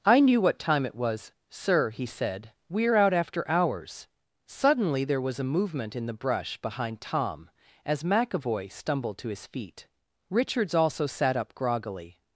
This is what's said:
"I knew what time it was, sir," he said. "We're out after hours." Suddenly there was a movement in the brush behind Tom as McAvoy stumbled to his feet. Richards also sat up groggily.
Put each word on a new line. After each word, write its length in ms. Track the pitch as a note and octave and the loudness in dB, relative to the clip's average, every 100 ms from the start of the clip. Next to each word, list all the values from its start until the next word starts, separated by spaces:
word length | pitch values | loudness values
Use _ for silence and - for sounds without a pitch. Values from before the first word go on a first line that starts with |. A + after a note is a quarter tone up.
"I 140 | - B3+ | 8 8
knew 220 | C#4 B3 | 8 6
what 160 | F#3 - | 4 2
time 300 | - D3 C3 | 0 2 0
it 80 | |
was, 360 | A#2 A#2+ A2 - _ _ | -2 -4 -4 -10 _ _
sir," 440 | - - F3 A#2+ | -6 2 2 2
he 160 | A#2 B2 | -4 -8
said. 460 | - A2+ F#2+ A2 _ _ | -4 -4 -4 -12 _ _
"We're 280 | F#3+ A#3 | -2 2
out 180 | A3 G3+ | 4 4
after 340 | F3+ E3 F3 - | 4 -2 -6 -2
hours." 600 | E3+ E3+ F#2+ D2 - - _ _ _ _ | 0 2 -2 -8 -16 -20 _ _ _ _
Suddenly 580 | - C4+ C#4 F#3+ C3+ | 2 2 4 2 0
there 160 | C3+ C3+ | 0 0
was 180 | C3 B2+ | -2 -2
a 120 | C3 | -2
movement 440 | D#3+ G3+ D3+ A2 | 0 -2 -4 -6
in 120 | B2 A#2 | -4 -6
the 120 | A2 | -4
brush 400 | C3 A2 E2+ - | -2 -2 -4 -8
behind 420 | A2+ G#2 A#2 A2+ | -8 -4 -6 -6
Tom 500 | - D#3 A2+ D2+ D#2+ _ _ _ | -4 -2 -2 -6 -14 _ _ _
as 160 | - D3+ | -6 -4
McAvoy 720 | E3+ G#3 A#3+ E3+ B2+ G#2+ G2 | 0 0 0 -4 -2 -4 -4
stumbled 480 | - - C#3 A#2+ G2+ | -8 -4 -2 -2 -6
to 100 | A#2 | -6
his 160 | G2+ | -8
feet. 420 | - C3+ F#2+ - - _ _ _ _ | -8 -8 -8 -14 -20 _ _ _ _
Richards 420 | G3+ C4 B3+ G3 | -2 0 -2 0
also 320 | E3 D#3+ - | 2 2 0
sat 320 | D3 - C3+ B2+ | -6 0 0 0
up 160 | G#2+ | -4
groggily. 640 | - B2+ A#2 G#2+ F#2+ E2+ _ _ | -4 -2 -2 -4 -10 -12 _ _